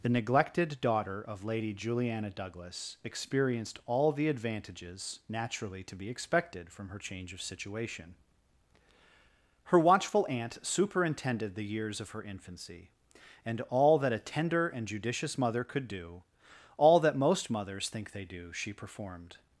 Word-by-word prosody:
THE 120 - 0
neglected 140 +5 +3
daughter 105 -4 0
of 105 -3 -11
Lady 110 0 -3
Juliana 110 0 -2
Douglas 90 -3 -10
experienced 120 -5 -1
all 135 +6 +3
the 150 +1 0
advantages 100 - -6
naturally 110 -4 -5
to 95 +1 -14
be 95 +3 -10
expected 125 - -2
from 95 +2 -13
her 105 - -11
change 95 -2 -10
of 95 - -10
situation. 100 -2 -8 1.5
Her 180 - +7
watchful 190 +4 +6
aunt 115 -2 -4
superintended 150 - 0
the 105 +2 -7
years 110 +1 -5
of 110 - -10
her 110 0 -10
infancy, 90 -4 -14 0.6
and 115 +1 -4
all 145 +5 +7
that 135 -3 +2
a 110 - -1
tender 170 +9 0
and 120 -9 -7
judicious 120 +9 -3
mother 120 -2 +1
could 135 +1 -5
do 90 -3 -11 0.5
all 160 +4 +10
that 155 -4 +3
most 185 +7 +3
mothers 100 -3 -3
think 110 -3 -9
they 100 -1 -10
do 85 -1 -13
she 105 +4 -5
performed. 90 -4 -13
110 Hz, 145 wpm, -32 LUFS, 100-135 Hz, 1.5 s, all